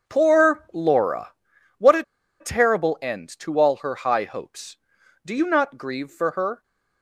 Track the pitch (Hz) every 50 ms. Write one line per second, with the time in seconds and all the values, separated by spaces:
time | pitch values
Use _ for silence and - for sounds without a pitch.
0 | _ _ - 269 311 311 311 320 320 320 294 302 _ _ - 165 165 160 143 123
1 | 104 87 67 58 53 - _ _ _ _ _ _ _ _ _ _ 202 269 302 320
2 | - _ _ _ _ _ _ _ - - - 226 240 226 226 190 160 160 160 -
3 | 135 127 113 95 85 82 - _ - 160 151 151 151 147 139 - - 143 127 -
4 | - 127 120 113 104 - - 110 - _ _ - - - - _ _ _ _ _
5 | _ _ _ _ _ 156 220 262 330 359 339 294 277 - - 127 135 135 127 131
6 | 143 139 - _ 170 165 160 185 185 196 233 240 _ _ _ _ _ _ _ _